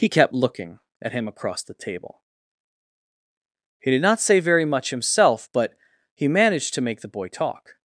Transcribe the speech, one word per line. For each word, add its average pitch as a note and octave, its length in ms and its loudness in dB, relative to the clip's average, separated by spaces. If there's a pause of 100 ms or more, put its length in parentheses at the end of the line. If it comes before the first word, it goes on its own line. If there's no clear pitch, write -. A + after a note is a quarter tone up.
He A3 80 2
kept - 240 4
looking G#2 460 -4 (200)
at A2+ 120 -8
him A#2 160 -6
across G2 340 -8
the - 140 -18
table. - 420 -12 (1600)
He C3+ 100 -2
did C3 120 2
not G#3+ 180 2
say G3+ 180 4
very E3+ 280 2
much C#3+ 240 -2
himself, B2+ 640 2
but A#2 180 0 (420)
he C#3+ 140 -2
managed F#3 460 2
to C#3 80 -4
make A#2 180 -4
the - 80 -14
boy G2 200 -8
talk. - 500 -6 (140)